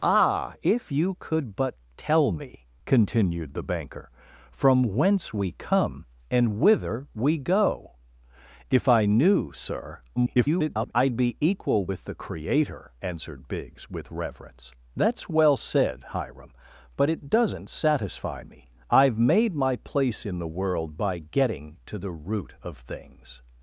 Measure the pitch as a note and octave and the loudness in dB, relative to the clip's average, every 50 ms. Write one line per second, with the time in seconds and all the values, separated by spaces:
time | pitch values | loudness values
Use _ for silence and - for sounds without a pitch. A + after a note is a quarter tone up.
0 | - D#3+ G3 G#3+ F#3+ C#3+ G#2 E2+ C2 A#1+ - - - D#3+ A3 A#3+ - - C#3 C#3+ | 2 2 2 4 4 2 2 0 -4 -6 -10 -2 0 2 2 2 0 -2 0 0
1 | E3 F#3+ F#3 _ - - D#3 D#3+ C#3+ A2+ G2+ - C3 C3 - _ _ _ _ - | 0 0 -2 _ -6 -2 -2 -2 -2 -4 -4 -2 -2 -2 -4 _ _ _ _ -12
2 | - - D3+ E3 D3 A#2 F2 D2+ C#2+ C2 - - _ _ _ _ - - - B2 | -2 2 4 4 4 4 2 -2 -6 -10 -14 -20 _ _ _ _ 0 4 4 4
3 | G#2+ - - A#2 G2+ F2 E2+ E2+ E2 D2 C#2+ F2 D2 E2+ F2+ E2+ D#2 D2+ - - | 4 4 2 2 2 2 0 -2 -6 -4 -6 -6 -4 -2 -4 -4 -4 -8 -12 -14
4 | - - _ - - - - - - - - - - C3+ C3 B2+ B2+ G#2+ F#2+ A2+ | -14 -14 _ -20 -20 -20 -20 -20 -20 -20 -8 2 2 4 4 4 2 2 0 2
5 | D#3 G3 G#3 F#3 - - - G2+ G2 F#2 - - - - F#3+ G3 D3+ E2+ - - | 2 2 2 0 -2 -4 -4 -2 -2 -2 -4 -8 -2 0 2 2 2 0 -4 -10
6 | - _ - _ _ _ B2+ B2 A#2+ A2+ G#2 G#2 C#3 G3+ A3 A2 F2+ E2 G2+ B2 | -16 _ -20 _ _ _ 2 2 2 2 2 4 4 4 4 4 2 -4 -4 -4
7 | C#3+ - _ G#2+ A#2 D3 E3 D3+ B2+ E3 F3+ G#3 G#3+ D3 D2 B1 - - - - | -6 -10 _ -2 0 0 0 0 0 0 2 2 2 0 0 -4 -10 -18 -20 -20
8 | _ _ _ _ _ - - - - - - - - _ C3 B2 - C3 A#2+ A2+ | _ _ _ _ _ -20 -20 -20 -20 -20 -20 -20 -4 _ 0 2 4 6 4 6
9 | G#2 G2+ G#2 A2+ D3 F#3+ G#3 D#3 F2+ C#2 - - - - D2+ B1 A1+ D2+ D#2 - | 6 4 4 6 6 4 4 2 0 -2 -8 -12 -8 -6 -6 -6 -6 -10 -14 -14
10 | - - _ A#2+ B2 - - B2+ A#2 C#3+ D#3+ F#3 D#3+ D3+ - A2+ A2 - - A#2 | -18 -6 _ 0 0 4 4 4 4 4 2 2 0 -2 -2 -4 -4 0 0 0
11 | C3 C3+ A#2+ A2+ B2+ A#2+ - _ D3 E3+ G3+ - - D3 B2 G#2 F#2+ F2 F#2+ - | 2 2 2 0 0 0 0 _ 0 0 0 0 0 0 0 2 2 0 -4 -6
12 | _ - F#2 - - - F#2 E2 D2+ F2 A#2 D3+ D3+ - D#2 - - - - _ | _ -10 -10 -10 -8 -8 -8 -6 -2 0 0 0 0 0 -4 -14 -16 -20 -14 _
13 | - F2+ F2 D#2+ - - D2 C#2 C2 - G2 E2+ C#2+ B1 - - - - F2 E2+ | -6 -6 -6 -6 -8 -10 -12 -12 -8 -6 -6 -6 -6 -8 -14 -20 -14 -8 -8 -8
14 | D#2 - D#2+ E2 E2+ D#2 - - - - - - - - - - - - _ A#2+ | -8 -6 -6 -6 -6 -6 -6 -10 -18 -20 -18 -20 -20 -20 -20 -20 -20 -14 _ 0
15 | D3+ A3+ A#3+ - - - D#3+ D#3 D#3 D3+ C#3+ - - - - C#3+ B2+ F2 B1+ C2+ | 0 0 -2 -4 -10 -2 0 4 4 4 4 2 -2 -2 0 2 2 2 -2 -6
16 | - - - F#2 D2 - - C2 C2 - - - - - - - - - - - | -12 -6 -6 -6 -6 -6 -10 -18 -20 -20 -20 -20 -20 -20 -20 -20 -20 -18 -2 -2
17 | C#3 D3 E3 - D#3 C#3 - A#3 A#3+ E3+ G2+ E2+ F#2 - - - - D3+ D3+ C#3 | 0 0 0 -4 -2 0 0 2 2 0 -2 -6 -8 -10 -8 -2 0 0 2 2
18 | A2 F2+ - - - E2+ C#2+ C2 - - - - - _ _ _ - _ A#2 B2+ | -2 -4 -6 -6 -6 -6 -6 -8 -12 -16 -20 -20 -20 _ _ _ -4 _ 4 4
19 | C#3 C3+ A2+ G#2+ A#2 B2+ E3 G#3 A#3+ A3 E3+ D3 C3 C3+ C3 B2 - - - C#3 | 4 4 4 2 2 4 4 4 2 0 0 -2 -2 -2 -2 -4 -8 -4 -2 0
20 | C#3 B2+ A2 - - G#2 F2+ F2 E2+ E2 D#2+ F2+ G2 F#2+ F#2 E2+ D#2+ D#2+ D2+ D#2+ | 0 0 -2 -4 -6 -4 -4 -4 -4 -4 -4 -2 -2 0 0 0 -2 -4 -4 -4
21 | G#2+ G2 F#2 F2 D#2 - - C#3 C3+ A#2+ F#2+ D2 D2+ D2+ D#2 - _ - - G2 | -2 -2 -2 -4 -8 -4 0 0 0 0 -2 -6 -10 -14 -16 -18 _ -10 -8 -6
22 | F2 F#2+ E2+ D#2+ D2+ F#2 A2 G#2 E2 - - - - F2+ D#2+ - - - E2+ C2+ | -6 -6 -8 -8 -6 -4 -4 -4 -4 -6 -14 -12 -10 -10 -10 -10 -10 -10 -10 -10
23 | - - - - - - - - - - - - | -10 -18 -20 -20 -16 -16 -16 -16 -18 -20 -20 -20